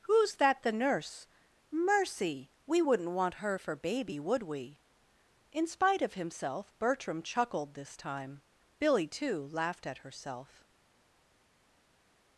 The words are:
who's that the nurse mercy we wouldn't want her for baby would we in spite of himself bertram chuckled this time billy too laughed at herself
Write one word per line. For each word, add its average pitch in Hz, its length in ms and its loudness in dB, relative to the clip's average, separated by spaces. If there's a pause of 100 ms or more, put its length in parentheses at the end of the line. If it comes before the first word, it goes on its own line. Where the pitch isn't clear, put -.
who's 427 340 6
that 269 280 4
the 240 80 2
nurse 220 560 0 (420)
mercy 311 800 0 (160)
we 339 160 4
wouldn't 214 320 4
want 180 240 0
her 202 220 -2
for 165 200 -6
baby 180 440 -4
would 214 240 -2
we 143 360 -8 (720)
in 320 160 -2
spite 381 340 2
of 220 120 0
himself 165 680 -6
bertram 214 420 0
chuckled 160 520 -2
this 139 220 -14
time 139 460 -8 (380)
billy 247 280 4
too 175 440 -4
laughed 165 340 -4
at 135 140 -8
herself 131 680 -12 (1700)